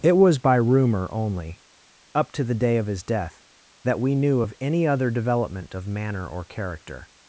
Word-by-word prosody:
It 175 +3 +6
was 185 -7 +7
by 130 0 +5
rumor 120 -5 +3
only, 95 -7 -5 0.5
up - - +1
to 140 - -2
the 120 -1 -2
day 115 +1 +2
of 110 -2 -2
his 100 -3 -5
death, 105 -6 -5 0.4
that 125 -2 0
we 135 +3 +1
knew 140 -2 +3
of 110 -2 -2
any 155 +5 0
other 130 -3 +1
development 120 -7 -2
of 95 +1 -8
manner 105 -2 -5
or 90 0 -10
character. 90 -5 -10
115 Hz, 190 wpm, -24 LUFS, 100-130 Hz, 0.5 s, was